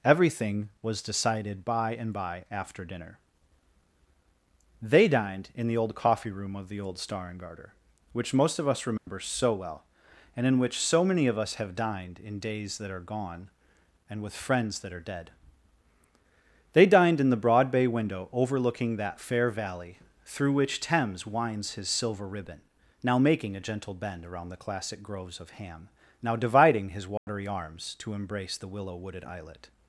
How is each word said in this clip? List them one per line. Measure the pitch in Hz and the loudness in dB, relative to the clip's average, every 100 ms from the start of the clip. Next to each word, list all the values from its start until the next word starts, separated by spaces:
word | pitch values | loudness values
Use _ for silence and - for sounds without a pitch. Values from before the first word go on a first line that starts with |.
Everything | 127 156 170 - 107 104 104 _ | 8 8 6 2 -2 -2 -6 _
was | 113 104 | -4 -4
decided | - 101 120 110 104 95 | -4 0 0 0 -4 -6
by | 92 117 113 | -2 -2 -2
and | 117 113 | -4 -6
by, | 101 90 90 - | -4 -6 -8 -8
after | 101 92 - | -8 -8 -12
dinner. | 90 92 80 98 _ _ _ _ _ _ _ _ _ _ _ _ _ _ _ _ | -12 -12 -14 -20 _ _ _ _ _ _ _ _ _ _ _ _ _ _ _ _
They | 110 147 214 | 4 6 8
dined | 131 101 95 - | 4 0 -6 -10
in | - 117 | -4 0
the | 117 | 0
old | 113 | 0
coffee | - 120 113 113 | 2 4 4 0
room | 98 98 | -8 -8
of | 98 92 | -8 -8
the | 101 | -8
old | 98 92 | -8 -8
Star | - 98 90 | -8 -8 -8
and | 90 | -12
Garter, | 90 82 - _ _ _ _ | -14 -14 -18 _ _ _ _
which | 120 120 | -6 0
most | 135 156 - | 4 4 2
of | 143 | 0
us | 127 - | 0 -2
remember | 110 - 95 | -4 -6 -10
so | - - 123 | -8 0 0
well, | 101 90 76 _ _ _ - _ | 0 -6 -12 _ _ _ -20 _
and | - 127 | -2 2
in | 127 | 4
which | 123 - | 2 0
so | - 165 | 2 4
many | 185 180 131 | 4 4 2
of | 107 | 2
us | 107 | -4
have | - 104 | -4 -6
dined | 92 110 98 90 87 | -4 -4 -4 -10 -14
in | 101 104 | -10 -8
days | 110 107 101 - | -6 -6 -6 -8
that | 101 | -8
are | 92 | -10
gone | 87 107 95 85 95 _ _ _ _ _ _ | -8 -6 -6 -10 -14 _ _ _ _ _ _
and | 107 | -10
with | 104 | -8
friends | - - 127 110 98 | -10 0 0 0 -6
that | 98 | -10
are | 90 | -12
dead. | 82 90 85 _ - _ _ _ _ _ _ _ _ _ _ _ _ | -10 -12 -12 _ -20 _ _ _ _ _ _ _ _ _ _ _ _
They | 156 190 | 8 10
dined | 185 175 160 | 10 8 6
in | 135 | 4
the | 120 | 4
broad | 117 120 131 | 6 6 6
bay | 127 | 4
window | 127 117 107 95 92 | 2 2 -2 -6 -4
overlooking | 123 127 135 123 - 117 | 0 0 2 0 0 -2
that | 110 104 - | -2 -4 -6
fair | - 120 120 | -2 0 2
valley | 107 101 90 87 90 - _ | 0 -6 -8 -12 -16 -20 _
through | - - 143 | -18 0 2
which | 139 135 - | 2 2 -2
Thames | - 165 117 90 110 | 0 2 2 -4 -6
winds | 110 117 107 98 | -4 -4 -4 -8
his | - 95 | -8 -4
silver | - 120 101 101 | -2 -2 -4 -8
ribbon; | 101 87 78 _ _ _ _ | -10 -10 -16 _ _ _ _
now | 123 123 | 0 4
making | 139 160 107 98 | 4 4 -2 -8
a | 92 | -6
gentle | 104 - 92 | -8 -8 -8
bend | 104 90 85 | -8 -8 -10
around | 90 87 | -10 -10
the | 92 | -10
classic | - 95 - 101 | -8 -8 -8 -12
groves | 104 101 90 - | -10 -10 -10 -14
of | 85 - | -16 -14
Ham; | 98 80 92 _ _ _ | -14 -14 -20 _ _ _
now | 117 117 | -2 0
dividing | 120 131 160 120 98 | 6 10 10 8 -2
his | 98 92 | -8 -8
watery | 104 - 104 98 | -8 -8 -8 -6
arms | 98 80 80 - - | -6 -8 -12 -14 -10
to | - | -8
embrace | 101 98 104 92 - | -6 -6 -6 -8 -10
the | 95 | -10
willow | 101 95 87 | -8 -8 -10
wooded | 95 92 69 | -10 -10 -12
islet. | 90 80 82 - _ | -12 -14 -18 -20 _